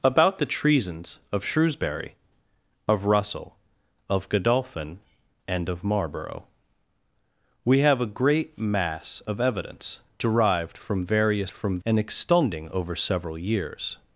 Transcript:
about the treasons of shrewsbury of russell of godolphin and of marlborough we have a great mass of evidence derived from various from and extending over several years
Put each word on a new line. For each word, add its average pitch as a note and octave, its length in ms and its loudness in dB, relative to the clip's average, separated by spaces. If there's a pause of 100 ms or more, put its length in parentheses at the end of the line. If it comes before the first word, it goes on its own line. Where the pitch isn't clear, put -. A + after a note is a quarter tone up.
about D#3+ 360 4
the C#3 80 0
treasons F#2 720 0 (120)
of G2+ 140 -2
shrewsbury B2+ 680 -2 (720)
of G2+ 180 2
russell G#2 520 0 (520)
of F#2+ 200 0
godolphin G2+ 720 -2 (480)
and F2+ 220 -2
of F2 140 -4
marlborough E2 640 -4 (1160)
we C3 180 4
have C#3+ 200 4
a A#2+ 60 0
great C#3+ 500 0
mass F#2+ 680 -2
of G#2+ 120 -4
evidence A2+ 600 -4 (180)
derived G#2+ 580 2
from F#2+ 300 -2
various G#2+ 460 0
from F#2+ 360 -4
and A2 120 2
extending G#2+ 760 0
over F2 220 -2
several E2 440 -2
years F2 580 -4 (200)